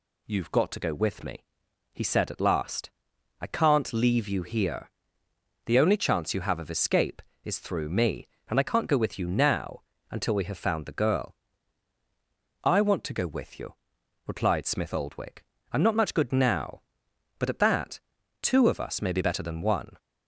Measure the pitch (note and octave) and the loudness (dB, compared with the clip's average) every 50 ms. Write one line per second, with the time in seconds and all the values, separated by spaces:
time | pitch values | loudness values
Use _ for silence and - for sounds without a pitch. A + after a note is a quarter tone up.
0 | _ _ _ _ _ - G#2+ G2 E2 - - A#2 G#2+ - - - - E2+ D2+ D2 | _ _ _ _ _ -2 -2 -2 -2 0 0 0 0 0 -4 -4 -4 -4 0 0
1 | G#2+ G#2+ - - D#2 C2+ A1 - _ _ _ _ _ _ _ _ _ _ _ - | -2 -2 -2 -4 -12 -12 -12 -12 _ _ _ _ _ _ _ _ _ _ _ -6
2 | A2 - - A2+ F#2 - - - F#2+ G2+ F2+ D2 C2 - - - - - _ _ | -6 0 0 0 0 0 -2 0 2 2 2 2 0 -4 -8 -10 -10 -12 _ _
3 | _ _ _ _ _ _ _ _ F2+ - - - E3 D#3 D3 D3 C3+ - - A2+ | _ _ _ _ _ _ _ _ -10 -8 -2 2 4 4 4 4 2 0 -2 2
4 | A#2+ B2 A#2+ A#2+ G#2 G2 G2 F#2+ F2 - A#2 A2+ G2+ E2+ C2 - - _ _ _ | 2 4 2 2 0 -2 -2 -4 -4 -2 -2 0 0 0 -2 -6 -10 _ _ _
5 | _ _ _ _ _ _ _ _ _ _ _ _ _ - A#2 B2 D3 F3+ G#3 G3+ | _ _ _ _ _ _ _ _ _ _ _ _ _ 2 4 4 6 4 2 2
6 | - - A2+ F2+ D#2+ - - F#2+ F2 G2+ F2+ D#2+ D#2+ D2 E2 - - - - F3 | 2 0 0 0 -2 -2 -4 -4 0 -2 -2 -2 -2 -6 -4 -4 -2 0 2 2
7 | A2 C#2+ - - - _ _ _ _ - G2 - - - F#2+ E2 D#2 D2+ E2+ G#2 | 2 0 -4 -14 -20 _ _ _ _ -10 -10 -8 -8 -6 -4 -4 -2 0 0 2
8 | A#2+ G#2+ D2 A#1 - _ _ _ _ - A2+ C3 C#3 - - A#3 - - D3+ B2 | 2 2 0 -4 -12 _ _ _ _ -2 0 0 0 2 0 -2 2 2 2 2
9 | A2+ G#2+ - - F2+ F2 F2+ A2+ C#3+ D3 A#2 D#2 - - - - _ _ _ _ | 2 0 -2 -4 -4 0 2 2 2 2 2 0 -4 -8 -12 -14 _ _ _ _
10 | _ _ - A2 - - G#2+ G2+ F2+ F2+ G2 - - G2 E2 D#2+ D2 - - - | _ _ -8 -4 -2 0 0 0 0 -2 -6 -2 -2 -2 -2 -2 -4 -8 -2 0
11 | G#2+ A2 G2+ C#2+ - - _ _ _ _ _ _ _ _ _ _ _ _ _ _ | 0 2 2 0 -4 -8 _ _ _ _ _ _ _ _ _ _ _ _ _ _
12 | _ _ _ _ _ _ _ _ _ _ _ _ - C3+ E3 G3 G#3+ G3+ G3+ - | _ _ _ _ _ _ _ _ _ _ _ _ 0 2 2 4 4 4 2 0
13 | - - A#2+ - F#2 E2 C#2+ D#2 B1 - - - A#1+ A1 - _ _ _ _ _ | 0 -6 -4 -2 -2 -2 -2 -6 -8 -8 -10 -12 -12 -12 -12 _ _ _ _ _
14 | _ _ _ _ _ - G2 - A2+ G2+ F2 D#2 D2+ - - F2+ F2 - - D#2+ | _ _ _ _ _ -10 -4 2 2 2 2 2 0 -4 -4 -4 -4 -2 -2 -4
15 | C#2+ C#2+ - - G#1+ - _ - _ _ _ _ _ _ - C3 E3+ A3+ G#3 A3 | -4 -4 -8 -10 -10 -10 _ -20 _ _ _ _ _ _ 0 2 2 4 4 2
16 | A3 - - E3+ C#3 B2 C3+ C3 C3 B2 G2+ D#2 A1+ G1+ - - _ _ _ _ | 0 0 0 0 0 2 2 2 2 2 2 0 -4 -6 -10 -16 _ _ _ _
17 | _ _ _ _ _ _ _ _ B2+ B2 B2 _ G3+ G3+ F3+ F#2 C#2+ - - - | _ _ _ _ _ _ _ _ -4 -4 0 _ 2 2 2 0 -2 -6 -12 -18
18 | _ _ _ _ _ _ _ _ - - - C4+ B3+ F3 G#2+ - A1+ - - - | _ _ _ _ _ _ _ _ -2 2 4 6 6 6 4 2 -4 -6 -4 -2
19 | G#2+ F#2+ F2 F#2 F2 F2+ E2+ - E2 E2 D#2+ E2 F2 G#2+ G#2 D2+ A1+ - - - | -2 0 0 2 0 0 -2 -2 -4 -4 -4 -2 0 0 0 0 -2 -8 -16 -20
20 | _ _ _ _ _ | _ _ _ _ _